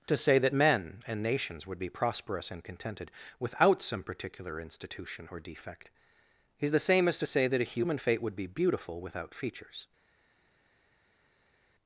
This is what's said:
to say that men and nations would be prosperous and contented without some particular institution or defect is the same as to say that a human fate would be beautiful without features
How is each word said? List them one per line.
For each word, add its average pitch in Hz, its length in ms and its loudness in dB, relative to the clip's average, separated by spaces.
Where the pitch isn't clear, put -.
to 151 100 2
say 135 220 6
that 135 160 2
men 117 540 2
and 110 140 -4
nations 107 460 -4
would 92 120 -6
be 90 100 -4
prosperous 107 640 -4
and 87 120 -10
contented 92 480 -10
without 185 440 4
some 101 200 -6
particular 90 560 -8
institution 85 720 -10
or 90 80 -8
defect 82 520 -14
is 147 120 0
the 151 80 6
same 185 280 6
as 165 120 2
to 151 80 0
say 135 220 2
that 127 140 2
a 123 40 2
human 175 320 0
fate 117 280 2
would 107 140 -4
be 98 100 -4
beautiful 95 540 -2
without 87 340 -8
features - 520 -8